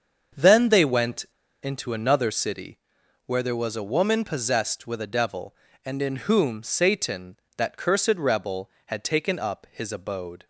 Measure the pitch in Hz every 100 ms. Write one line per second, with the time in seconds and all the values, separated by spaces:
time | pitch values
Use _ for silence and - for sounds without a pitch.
0 | _ _ _ - 160 220 240 202 147 123
1 | 120 117 - _ _ _ 139 135 - 113
2 | 117 139 117 - 110 95 92 - _ _
3 | _ _ - 123 123 120 117 110 101 139
4 | 202 220 220 143 113 120 107 - - 113
5 | 104 117 117 92 98 _ _ _ 131 135
6 | 139 131 - 220 139 110 113 - 185 208
7 | - 95 92 90 _ - 117 - - 196
8 | - 190 139 110 98 92 98 _ - 107
9 | - 156 170 180 104 95 - - 113 101
10 | 95 98 90 87